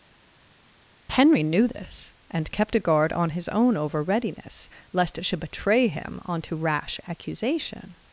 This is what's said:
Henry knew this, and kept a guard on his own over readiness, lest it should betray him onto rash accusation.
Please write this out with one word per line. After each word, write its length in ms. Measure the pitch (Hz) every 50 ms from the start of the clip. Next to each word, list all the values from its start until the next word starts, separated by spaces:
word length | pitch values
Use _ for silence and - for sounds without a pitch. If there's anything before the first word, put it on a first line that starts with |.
| _ - - _ _ _ _ _ _ _ _ _ _ - _ - _ - - _ - -
Henry 320 | - - 269 311 320 185
knew 240 | 151 156 160 185 240
this, 480 | 240 - - 180 - - - - - - _ _ _
and 220 | - 165 156 -
kept 240 | - - 214 - -
a 40 | 220
guard 320 | - 175 156 151 156 160
on 200 | - 170 170 165
his 180 | 151 175 175 -
own 260 | - 208 240 254 220
over 280 | 151 151 147 156 156 151
readiness, 680 | 175 196 233 - 190 151 - - - - - - - - - - - -
lest 240 | 180 180 165 -
it 80 | - 180
should 140 | - - 156
betray 480 | 165 - - - - 196 214 254 254
him 320 | 214 139 - - - - 62 -
onto 300 | - 175 165 - - 165
rash 440 | 156 160 160 151 147 - - - - -
accusation. 880 | - 165 _ - - 156 - - 247 330 320 - - - - - - 180 _ _ _